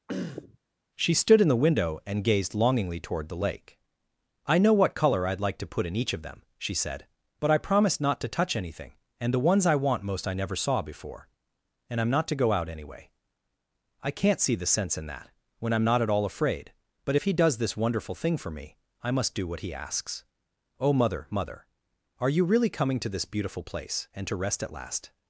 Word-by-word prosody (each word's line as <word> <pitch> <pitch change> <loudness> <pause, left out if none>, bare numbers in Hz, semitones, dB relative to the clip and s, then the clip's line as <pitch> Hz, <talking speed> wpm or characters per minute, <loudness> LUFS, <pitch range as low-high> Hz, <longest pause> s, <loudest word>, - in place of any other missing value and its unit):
She 170 - +2
stood 220 +6 +8
in 180 - +6
the 130 - +5
window 115 - +2
and 100 0 -3
gazed 100 -4 +2
longingly 105 -6 +1
toward 75 -1 -6
the - - -9
lake. - - -5 0.7
"I 160 +4 +4
know 215 +4 +7
what 195 -2 +5
colour 130 -13 +2
I'd 95 +1 -2
like 100 -2 -2
to - - -6
put - - -3
in 85 +4 -6
each 120 +3 -1
of 80 - -6
them," 70 -3 -14
she - - -4
said, - - -3 0.3
"but 150 - 0
I 155 - +6
promised 200 +2 +3
not 140 -2 0
to 120 - -3
touch 175 +4 -1
anything, 90 -7 -8 0.3
and 120 +1 -1
the 130 +3 +1
ones 190 +2 +5
I 155 -3 +5
want 135 -6 0
most 100 0 -4
I 95 - -2
never 95 0 -4
saw - - +1
before, - - -13 0.6
and 120 -1 -3
I'm 115 +1 +1
not 155 +5 +1
to 155 - -1
go 125 -5 +2
out 85 -5 0
anyway. 75 -3 -13 0.9
I 140 - -2
can't 200 +5 +2
see 120 - +4
the 90 - -8
sense 100 0 +3
in 80 - -7
that, 65 -3 -11 0.3
when 115 0 -1
I'm 110 0 +2
not 120 +1 +4
at 115 - 0
all 105 0 +2
afraid, - - -3 0.3
but 140 - 0
if 145 - +3
he 200 - +1
does 165 -6 +4
this 110 -4 -2
wonderful 110 -3 -2
thing 165 0 -1
for 85 - -9
me 75 -1 -13 0.3
I 120 - -2
must 130 -3 0
do 95 -5 -4
what 85 0 -7
he - - -7
asks. - - -5 0.5
Oh 140 +3 +3
mother, 120 -4 +1
mother! - - -6 0.5
Are 125 - +1
you 170 +6 +3
really 225 +5 +3
coming 135 -7 -1
to 115 - -4
this 95 -4 -3
beautiful 105 -2 -5
place - - -5
and - - -9
to - - -2
rest - - -2
at - - -7
last?" - - -7
120 Hz, 220 wpm, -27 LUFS, 95-150 Hz, 0.9 s, stood